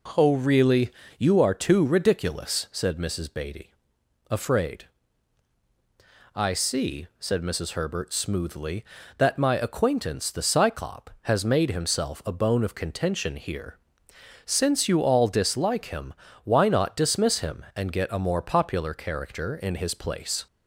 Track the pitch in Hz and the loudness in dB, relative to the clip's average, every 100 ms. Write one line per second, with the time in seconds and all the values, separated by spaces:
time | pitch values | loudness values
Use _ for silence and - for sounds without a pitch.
0 | - - 147 139 131 135 131 127 123 - | -2 4 4 4 4 6 6 4 2 -6
1 | - - 135 196 113 95 - 196 139 180 | -20 0 4 6 4 2 2 4 4 4
2 | 202 - 85 71 - - - - 98 82 | 4 2 -2 -4 -6 -6 -6 -2 -2 0
3 | 82 - 80 78 71 69 - _ _ _ | -4 -4 -8 -8 -8 -10 -18 _ _ _
4 | _ _ _ 110 - 123 80 60 - _ | _ _ _ -4 2 2 0 -6 -20 _
5 | _ _ _ _ _ _ _ _ _ _ | _ _ _ _ _ _ _ _ _ _
6 | _ - - - 101 90 - 262 247 73 | _ -20 -14 -4 -2 0 -2 -2 -2 -6
7 | 90 _ - 92 87 - 87 - 78 87 | -12 _ -4 -2 -2 -4 -4 -4 -4 -6
8 | - - - 101 82 73 76 92 - - | -6 -6 -2 -2 -2 -6 -8 -8 -10 -20
9 | - - 139 - 135 123 120 - 233 285 | -20 0 0 2 0 0 -4 0 0 0
10 | - 73 - - - 151 220 - 80 - | -4 -6 -6 -4 0 2 2 0 -10 -12
11 | - - - 107 104 139 160 92 85 - | -18 -10 -2 0 2 2 2 -2 -2 -2
12 | 78 - - 90 107 120 107 - 82 - | -4 -6 -8 0 2 2 0 -4 -8 -2
13 | 175 196 - 69 - 73 - - _ _ | -2 -2 -4 -6 -8 -8 -10 -16 _ _
14 | _ - - - - - 277 277 - 170 | _ -20 -20 -20 -6 0 2 2 2 2
15 | 135 127 117 107 92 - 185 240 - 78 | 4 4 4 2 0 0 -2 -2 -6 -10
16 | 67 - - - - 120 208 127 95 - | -10 -16 -20 -16 2 4 4 2 0 0
17 | 151 - 226 - 80 - - - 95 90 | -2 2 0 0 -4 -8 -12 -6 -4 -2
18 | 92 98 92 87 - 170 165 92 78 78 | -2 -2 0 -2 0 0 0 -4 -4 -8
19 | - 76 69 - 85 156 95 85 87 - | -8 -8 -8 -8 -8 -4 -4 -4 -4 -6
20 | - 69 - - - _ | -6 -8 -6 -8 -8 _